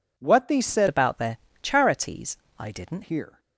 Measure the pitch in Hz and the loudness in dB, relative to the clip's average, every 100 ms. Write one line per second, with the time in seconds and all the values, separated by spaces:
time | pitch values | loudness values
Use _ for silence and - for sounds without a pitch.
0 | _ _ 135 233 - 285 - - 196 - | _ _ 4 4 4 -2 0 0 0 2
1 | 127 - 113 113 _ _ - 277 254 139 | 0 0 -6 -6 _ _ 0 2 2 0
2 | - - - - _ _ 110 104 90 175 | -6 -10 -12 -14 _ _ -14 -12 -10 -12
3 | - 160 107 _ _ | -6 -8 -8 _ _